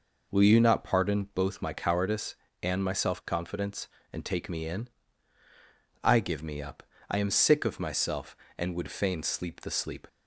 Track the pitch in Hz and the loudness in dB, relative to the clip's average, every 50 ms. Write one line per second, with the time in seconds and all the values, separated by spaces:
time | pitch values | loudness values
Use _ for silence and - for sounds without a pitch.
0 | _ _ _ _ _ _ - 98 101 104 110 117 117 117 101 - - - - 92 | _ _ _ _ _ _ 4 6 8 8 8 8 8 6 4 2 0 2 2 2
1 | 92 95 104 104 101 - _ 90 92 95 95 - - 78 76 - - - 87 90 | 4 2 0 -2 -2 -2 _ 0 0 0 -2 -4 -6 -6 -6 -2 0 0 2 2
2 | 92 95 107 113 - - - _ _ _ _ _ - 92 92 95 98 95 95 - | 0 0 -2 -4 -4 -10 -12 _ _ _ _ _ -4 -2 -2 0 0 -2 -2 0
3 | - 95 92 - _ - 92 85 85 - - 95 101 98 95 - - _ _ _ | 0 -2 -2 -2 _ -4 -4 -4 -4 -6 -4 -4 -4 -4 -6 -10 -14 _ _ _
4 | _ _ - 87 - - 95 87 - - 87 80 80 80 85 98 120 - _ _ | _ _ -10 -8 -4 -2 -4 -4 -2 -4 -4 -4 -4 -4 -4 -6 -6 -10 _ _
5 | _ _ _ _ _ _ _ _ _ _ - - - _ _ _ _ _ _ _ | _ _ _ _ _ _ _ _ _ _ -20 -20 -20 _ _ _ _ _ _ _
6 | - - 120 117 101 - 82 71 78 76 76 71 71 73 - - - _ _ - | 2 4 4 4 2 0 -4 -4 -4 -6 -6 -6 -6 -8 -10 -14 -20 _ _ -20
7 | - _ - 104 104 98 - - - - 156 151 - 110 - - 87 78 76 - | -8 _ -2 -2 0 0 2 2 4 4 4 4 4 -4 -2 -2 -4 -4 -2 -4
8 | - - 78 71 - - - _ - - _ - 87 92 87 85 80 73 - - | -2 -2 -2 -4 -6 -10 -18 _ -20 -18 _ -4 -4 -2 -2 -4 -4 -6 -4 -2
9 | 101 95 92 80 78 - - - 90 87 - - - - - - - 80 73 69 | -2 0 0 -2 -4 -6 -4 -4 -6 -6 -6 -8 -8 -6 -6 -6 -6 -6 -8 -8
10 | - - _ _ _ | -12 -20 _ _ _